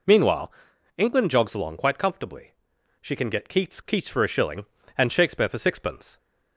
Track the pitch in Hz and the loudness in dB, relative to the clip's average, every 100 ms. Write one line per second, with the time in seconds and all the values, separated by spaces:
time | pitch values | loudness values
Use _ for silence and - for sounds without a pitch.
0 | - 208 113 76 - - _ _ _ - | 6 6 6 0 -6 -16 _ _ _ -2
1 | 226 262 196 127 110 104 80 80 135 139 | 0 2 2 2 2 -2 -6 -2 -2 0
2 | 196 - 95 69 - _ _ _ _ _ | -4 -4 -12 -12 -18 _ _ _ _ _
3 | - 143 120 101 - 185 185 - - 208 | -10 -4 -2 -4 0 -2 -2 -8 -2 -4
4 | - 131 110 - 87 85 104 _ _ - | -2 0 0 2 -2 -4 -14 _ _ 0
5 | 127 - 175 - 107 120 139 - 90 67 | 0 2 0 0 -2 0 -2 -2 -8 -8
6 | - - _ _ _ | -18 -20 _ _ _